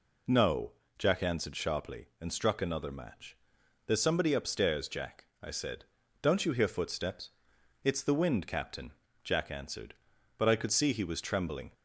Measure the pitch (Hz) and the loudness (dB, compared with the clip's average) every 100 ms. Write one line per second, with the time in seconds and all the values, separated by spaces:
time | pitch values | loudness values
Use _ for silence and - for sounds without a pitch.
0 | _ _ - 127 98 67 55 _ _ - | _ _ 2 6 6 4 -2 _ _ 0
1 | 101 90 90 85 80 71 82 76 - 60 | 2 2 0 -2 -4 -4 -2 -2 -4 -14
2 | - _ 85 - 113 101 90 80 71 69 | -14 _ -8 0 -2 0 -4 -4 -6 -8
3 | 58 - - - _ _ _ _ - 110 | -14 -16 -20 -20 _ _ _ _ -2 2
4 | 160 170 165 131 - - 95 76 69 73 | 2 2 2 2 0 2 2 2 -4 -6
5 | 67 - _ _ 82 - 73 60 - _ | -8 -12 _ _ -10 -8 -8 -8 -14 _
6 | _ _ 139 196 170 120 104 - 82 - | _ _ 2 2 0 2 2 2 -2 -2
7 | 90 - - _ _ _ _ _ 135 139 | -4 -6 -16 _ _ _ _ _ -2 0
8 | - 143 175 113 - 80 67 - 65 - | 0 2 2 0 0 -4 -6 -10 -14 -16
9 | _ _ - 82 - 71 67 - 55 - | _ _ -2 -2 0 -10 -8 -10 -12 -18
10 | _ _ _ - 113 113 110 - 147 110 | _ _ _ 0 2 4 2 2 2 2
11 | 87 82 - 98 87 69 64 _ | -2 -2 -2 -2 0 -4 -8 _